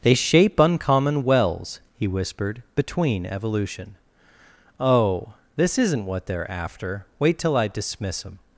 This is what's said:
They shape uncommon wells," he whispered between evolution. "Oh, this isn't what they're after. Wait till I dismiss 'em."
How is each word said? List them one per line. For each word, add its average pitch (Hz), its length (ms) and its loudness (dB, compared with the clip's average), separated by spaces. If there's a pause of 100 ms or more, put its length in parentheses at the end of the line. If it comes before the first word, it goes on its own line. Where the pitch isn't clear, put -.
They 123 120 4
shape 175 460 4
uncommon 147 640 2
wells," 107 560 0 (140)
he 107 140 -4
whispered 98 560 -4 (120)
between 117 500 -2
evolution. 101 720 -6 (840)
"Oh, 113 560 2 (200)
this 175 220 0
isn't 165 280 0
what 92 200 -4
they're 87 240 -6
after. 92 560 -8 (140)
Wait 160 180 0
till 156 200 -2
I 113 100 2
dismiss - 580 -8
'em." 92 140 -16 (180)